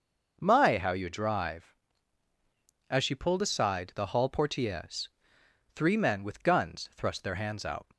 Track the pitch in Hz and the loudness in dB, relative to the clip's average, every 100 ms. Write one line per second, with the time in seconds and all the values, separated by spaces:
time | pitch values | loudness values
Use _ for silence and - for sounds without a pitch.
0 | _ _ _ _ 175 247 233 107 90 95 | _ _ _ _ 4 6 6 4 0 -2
1 | 90 92 107 104 85 82 _ _ _ _ | -4 -4 -2 -2 -4 -6 _ _ _ _
2 | _ _ _ _ _ _ _ _ _ 131 | _ _ _ _ _ _ _ _ _ 0
3 | - 135 175 185 202 - 110 92 92 - | 0 -2 0 0 0 0 0 0 -6 -6
4 | 101 123 131 - 147 - 113 85 - - | -2 0 2 0 -2 0 -2 -4 -8 -10
5 | - _ _ _ _ _ _ - 156 220 | -12 _ _ _ _ _ _ 0 2 4
6 | 156 101 101 - 170 175 90 - - - | 2 0 -6 -2 2 2 0 -8 -16 -4
7 | 104 - 98 92 107 104 80 76 - | -4 -4 -6 -4 -4 -4 -6 -6 -8